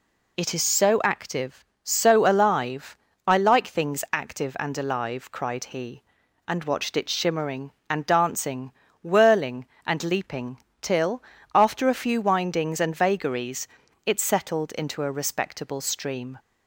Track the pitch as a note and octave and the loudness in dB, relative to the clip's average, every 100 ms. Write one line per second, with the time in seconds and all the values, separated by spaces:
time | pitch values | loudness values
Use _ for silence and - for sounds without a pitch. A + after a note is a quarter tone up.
0 | _ _ _ - E3+ E3 - - G3+ A3 | _ _ _ -6 -4 -4 -2 2 4 4
1 | G3+ - - C#3 C3 - _ _ - - | 0 -4 -6 -6 -6 -10 _ _ -6 2
2 | A3+ A3 F#3+ G3 G#3 E3 B2 C3 - - | 6 6 6 6 4 2 -2 -8 -14 -20
3 | _ _ - F#3+ G3+ B3 - - D3+ C#3+ | _ _ 2 4 6 4 2 -4 -2 -4
4 | - D#3 C#3+ - C#3 C3 D3 C#3+ C#3 B2+ | -4 -6 -6 -6 -6 -4 -6 -4 -2 -2
5 | A#2 B2+ - - B2 B2 - C3 A#2+ C3 | -4 -6 -12 -8 -6 -6 -8 -10 -10 -14
6 | _ _ _ _ - F3 D3+ - - - | _ _ _ _ -6 -4 -2 -4 -2 -4
7 | - - F3 D#3+ D3 C3 C#3 _ _ D#3 | -4 -2 -2 -2 -4 -6 -10 _ _ -6
8 | D3 E3+ E3+ - D3 B2+ C3 _ _ _ | 2 4 4 0 -6 -8 -12 _ _ _
9 | E3+ G3 A3+ G#3+ C3 B2 B2+ _ - D#3+ | 2 6 6 6 0 -8 -14 _ -6 -4
10 | E3+ F#3+ - C3+ B2 C3 _ _ - F3 | -2 -2 -4 -8 -8 -12 _ _ -2 0
11 | E3 B3 - - _ G3 G#3+ - C4 A#3+ | 0 -4 -12 -20 _ 4 4 4 0 0
12 | B3 A#3 G3+ F#3 F3+ E3+ D#3 D#3+ E3 D#3 | -2 0 2 2 0 -2 -2 0 -2 2
13 | F#3 G3 D3 B2 B2 C3 - _ _ _ | 2 2 -2 -4 -6 -8 -12 _ _ _
14 | - G3+ - G3 - D#3+ D#3 - D#3 - | -2 -2 0 0 0 -4 -4 -6 -6 -4
15 | C#3+ C#3 C#3+ - - - C#3+ C#3 - - | -6 -4 -4 -4 -6 -6 -8 -6 -6 -6
16 | C#3+ C3 B2+ C3 _ _ | -6 -8 -10 -16 _ _